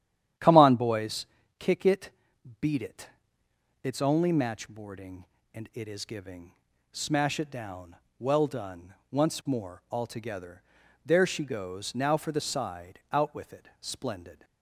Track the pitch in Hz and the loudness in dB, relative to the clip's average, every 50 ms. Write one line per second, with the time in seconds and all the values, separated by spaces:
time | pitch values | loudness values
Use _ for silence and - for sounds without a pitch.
0 | _ _ _ _ _ _ _ _ - 170 165 160 147 135 123 113 123 117 113 107 | _ _ _ _ _ _ _ _ 6 10 12 12 12 10 8 4 2 0 0 -2
1 | 110 107 - - - _ _ _ _ _ _ _ - - 180 - - 190 196 - | -2 -6 -8 -10 -10 _ _ _ _ _ _ _ -2 -2 -2 2 2 2 2 2
2 | - - _ _ _ _ _ _ _ 127 113 _ - 151 151 127 107 - - - | -4 -20 _ _ _ _ _ _ _ -20 -10 _ -4 -2 -2 -4 -6 -8 -14 -18
3 | - - _ _ _ _ _ _ _ _ _ _ _ _ _ _ - 135 123 - | -20 -20 _ _ _ _ _ _ _ _ _ _ _ _ _ _ -8 -8 -4 0
4 | 143 139 151 160 175 175 170 151 127 117 110 - - - 107 110 107 101 98 92 | 0 2 2 2 2 2 2 2 0 0 -4 -8 -12 -16 -14 -16 -14 -14 -14 -14
5 | 95 92 92 90 90 _ _ _ _ _ - 113 110 - _ 120 110 107 104 101 | -14 -16 -16 -18 -20 _ _ _ _ _ -14 -14 -14 -12 _ -12 -12 -10 -10 -12
6 | - - 117 104 92 95 90 87 85 92 _ _ _ _ _ _ _ _ - - | -12 -10 -12 -12 -12 -14 -16 -16 -18 -20 _ _ _ _ _ _ _ _ -10 -10
7 | - - 156 143 147 143 - - 156 143 - 123 113 101 92 90 90 85 85 - | -4 0 0 2 2 0 -2 -4 -6 -6 -8 -10 -10 -10 -12 -14 -16 -20 -20 -20
8 | _ _ _ _ 113 131 143 151 151 135 - 123 101 95 90 87 90 92 - _ | _ _ _ _ 0 2 2 2 2 0 -2 -8 -8 -10 -12 -14 -18 -20 -20 _
9 | _ _ 131 139 151 160 - - - 143 135 117 98 90 90 - _ _ 120 120 | _ _ 0 2 2 2 0 -4 -4 -4 -4 -4 -4 -10 -16 -18 _ _ -6 -6
10 | 120 - - 120 110 117 104 95 90 87 87 - _ _ _ _ _ _ _ _ | -6 -6 -10 -12 -10 -10 -10 -10 -12 -14 -18 -20 _ _ _ _ _ _ _ _
11 | _ - 160 180 190 - - - 151 127 123 104 95 90 92 98 101 - - 120 | _ 4 4 4 4 4 0 -6 -6 -6 -6 -8 -6 -8 -8 -8 -10 -8 -4 -2
12 | 135 143 156 151 - 160 147 151 - - - 143 117 98 87 87 87 90 95 - | 0 2 0 0 0 -4 -4 -4 -4 -2 -4 -4 -4 -4 -8 -12 -16 -18 -20 -20
13 | _ _ - 143 151 151 - 107 - _ - 95 _ - _ _ - - - - | _ _ 0 0 0 0 -4 -14 -14 _ -18 -20 _ -20 _ _ -12 -12 -10 -8
14 | - 127 104 90 87 90 80 _ - _ _ _ | -6 -8 -8 -8 -12 -18 -20 _ -20 _ _ _